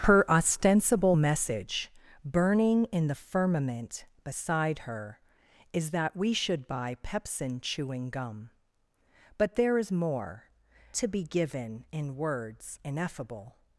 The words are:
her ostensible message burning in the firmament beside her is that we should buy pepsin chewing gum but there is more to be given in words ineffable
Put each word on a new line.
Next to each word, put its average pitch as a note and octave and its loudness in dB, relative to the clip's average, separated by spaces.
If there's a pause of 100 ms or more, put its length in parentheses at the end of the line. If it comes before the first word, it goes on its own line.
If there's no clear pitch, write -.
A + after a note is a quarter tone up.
her G3+ 8
ostensible F#3+ 4
message D3 0 (340)
burning G#3+ 4
in E3 2
the C#3+ -2
firmament C#3 -2 (160)
beside D#3 -2
her G#2+ -10 (540)
is D#3+ -2
that D#3+ -2
we G#3 0
should E3+ -2
buy B2 -4
pepsin C3 -6
chewing C3 -6
gum A#2 -8 (880)
but G#3 2
there A#3+ 4
is A3+ 0
more C3+ -2 (440)
to B3 0
be F#3+ -2
given C3 -4
in D3 -6
words B2+ -6
ineffable C3+ -8 (220)